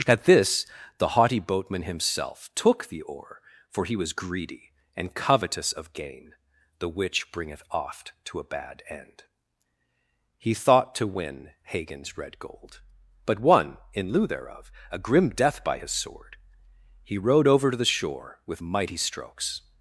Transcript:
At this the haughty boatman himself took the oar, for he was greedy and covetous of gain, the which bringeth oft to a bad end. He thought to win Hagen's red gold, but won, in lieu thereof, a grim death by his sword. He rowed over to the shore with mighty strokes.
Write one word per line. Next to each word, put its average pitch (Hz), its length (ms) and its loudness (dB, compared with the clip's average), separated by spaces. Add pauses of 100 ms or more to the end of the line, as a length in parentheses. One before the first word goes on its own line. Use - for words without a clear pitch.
At 117 180 4
this 170 400 6 (320)
the 87 120 0
haughty 117 300 4
boatman 95 440 -4
himself 82 720 -6
took - 320 2
the 80 160 -10
oar, - 380 -14 (280)
for 95 160 -2
he 113 100 -2
was 90 180 -2
greedy 90 580 -8 (240)
and - 180 -8
covetous - 580 0
of - 220 -10
gain, 69 400 -14 (460)
the 87 100 -4
which 90 420 -4
bringeth 76 400 -10
oft - 420 -6 (120)
to - 140 -8
a 67 60 -10
bad 67 440 -10
end. - 340 -14 (1120)
He 113 160 -2
thought - 420 4
to 113 120 0
win 78 440 -6 (120)
Hagen's 71 540 -8
red - 220 -12
gold, - 420 -18 (440)
but 107 140 0
won, 110 380 4 (160)
in 95 180 -4
lieu 196 140 2
thereof, - 460 -10 (200)
a 90 80 -8
grim 143 300 4
death 135 340 0
by 69 140 0
his - 160 -10
sword. - 460 -10 (680)
He 101 140 -4
rowed 139 300 6
over 139 220 6
to 123 60 -2
the 117 100 -2
shore - 600 -4
with 85 180 -6
mighty 87 360 -2
strokes. - 680 -8 (180)